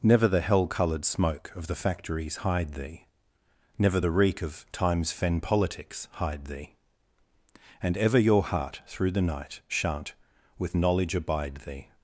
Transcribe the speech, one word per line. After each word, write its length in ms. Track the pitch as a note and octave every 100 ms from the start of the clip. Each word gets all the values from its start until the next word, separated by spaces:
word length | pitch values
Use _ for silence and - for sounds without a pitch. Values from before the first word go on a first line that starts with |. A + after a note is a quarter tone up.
Never 240 | A2 A#2 A2
the 140 | F2+
hell 240 | E2 G2
coloured 400 | F2 - F2 D#2+
smoke 480 | - - E2 D2+ -
of 140 | E2+ D#2+
the 80 | E2
factories 640 | G2+ E2+ - D#2+ D#2 -
Hide 340 | G2 F2+ D#2+
thee. 340 | C#2+ C#2+ E2 _ _ _ _ _ _ _ -
Never 220 | G2+ F#2
the 140 | E2+
reek 320 | E2+ G2 F2
of 220 | D#2+ D2+ -
time's 400 | - F2+ E2+ E2
fen 280 | - F2+ E2+
politics 680 | - G#2+ F2+ - - - -
Hide 320 | - E2 D2 C#2
thee. 300 | C#2 D2+ _ _ _ _ _ _ _ _ - - -
And 160 | F2+ F2+
ever 220 | A2 B2
your 240 | A2 G#2
heart 380 | F2+ F2 C#2 - -
through 260 | - F#2
the 100 | F#2+
night 400 | F2+ C#2+ C#2 - _
shan't 460 | - F2+ D2 D2+ - _ _ _ -
with 160 | F2
knowledge 420 | F2 F2+ F#2 F2+
abide 420 | F#2 D#2 D#2 D2 C#2
thee. 220 | - C#2 - _